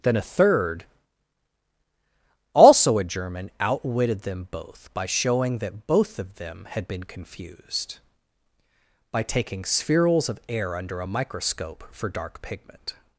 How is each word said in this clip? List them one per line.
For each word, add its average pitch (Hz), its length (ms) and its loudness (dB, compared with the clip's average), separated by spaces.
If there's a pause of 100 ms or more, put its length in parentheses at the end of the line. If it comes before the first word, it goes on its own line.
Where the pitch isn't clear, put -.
Then 120 120 4
a 104 60 2
third 101 640 0 (1700)
also 156 440 10
a 98 60 0
German 90 460 -8 (120)
outwitted 117 640 -2
them 92 280 -8
both - 420 -12
by 95 120 -6
showing 127 540 -2
that 101 280 -8
both 208 320 2
of 95 160 -10
them 85 360 -14
had 101 140 -6
been 92 200 -8
confused, - 960 -12 (1080)
by 113 140 -4
taking 104 400 -4
spherules 165 640 0
of 110 220 -8
air 98 260 -4
under 90 240 -8
a 92 80 -8
microscope 92 840 -8
for - 180 -8
dark 82 320 -10
pigment. - 540 -14 (220)